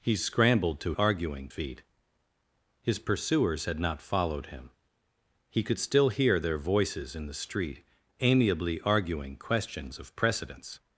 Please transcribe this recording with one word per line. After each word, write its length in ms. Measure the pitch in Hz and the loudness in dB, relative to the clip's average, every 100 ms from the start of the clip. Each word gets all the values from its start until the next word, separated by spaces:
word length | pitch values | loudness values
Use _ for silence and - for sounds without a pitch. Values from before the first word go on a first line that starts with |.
He 140 | - | 0
scrambled 640 | 104 - - 117 117 87 76 | 0 0 4 4 6 2 -2
to 140 | 85 | -4
arguing 560 | 80 104 95 82 69 67 | 2 2 2 -2 -4 -8
feet. 360 | - 71 - _ _ _ _ _ _ _ _ _ _ | -8 -8 -8 _ _ _ _ _ _ _ _ _ _
His 160 | - 104 | -4 -2
pursuers 680 | - 101 - 156 101 78 - | -2 -2 2 2 2 0 -4
had 120 | 80 | -2
not 240 | 85 76 | -2 -4
followed 460 | - 98 87 76 - | -2 0 0 -2 -8
him; 240 | 69 64 _ _ _ _ _ _ _ _ | -14 -16 _ _ _ _ _ _ _ _
he 120 | 117 | -4
could 160 | 107 110 | -2 -4
still 320 | - 139 139 | 2 4 4
hear 300 | 117 131 90 | 2 2 2
their 180 | 82 78 | 0 -2
voices 560 | 73 101 98 - 78 | 0 2 2 -4 -8
in 140 | 80 76 | -8 -8
the 60 | |
street, 500 | 71 - 107 82 65 _ _ _ _ | -10 -6 -4 -4 -8 _ _ _ _
amiably 600 | 127 131 113 82 87 82 | 4 6 4 2 0 0
arguing 560 | 104 107 85 78 69 67 | 2 2 2 -4 -6 -12
questions 640 | - 113 - 87 65 - | -2 -2 -2 -10 -10 -12
of 160 | 71 - | -14 -2
precedence. 640 | 117 110 - 69 - - _ | 0 0 -8 -12 -16 -20 _